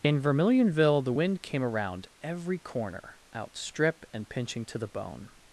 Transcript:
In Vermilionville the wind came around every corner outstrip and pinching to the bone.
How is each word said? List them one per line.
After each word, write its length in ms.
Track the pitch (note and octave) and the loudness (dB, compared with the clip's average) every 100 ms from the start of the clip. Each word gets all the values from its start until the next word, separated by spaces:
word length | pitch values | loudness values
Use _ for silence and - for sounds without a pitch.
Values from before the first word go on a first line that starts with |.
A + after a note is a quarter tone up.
In 160 | D3 D3 | 4 4
Vermilionville 840 | C#3+ C#3 F#3+ B3+ A#3 D#3 D#3 D3 | 4 4 4 6 4 6 6 6
the 100 | B2+ | 2
wind 320 | B2 F3+ F#3+ | 0 0 -2
came 220 | - C#3+ | -4 -2
around 420 | B2+ A2 G2+ F#2 - _ | 0 -2 -4 -6 -12 _
every 360 | D3+ F3 F3 F#3 | -8 -6 -4 -6
corner 580 | - B2+ G#2 F2 - - - | -4 -6 -4 -8 -14 -20 -14
outstrip 720 | A2+ G#2 - - - D#3 - - | -10 -10 -10 -10 0 0 0 -10
and 160 | A2+ G#2+ | -10 -6
pinching 360 | - A#2+ A#2+ A2+ | -6 -6 -8 -8
to 120 | A#2+ | -8
the 80 | G#2+ | -8
bone. 440 | G2 G2 C2 G#2 - - | -8 -10 -12 -16 -20 -20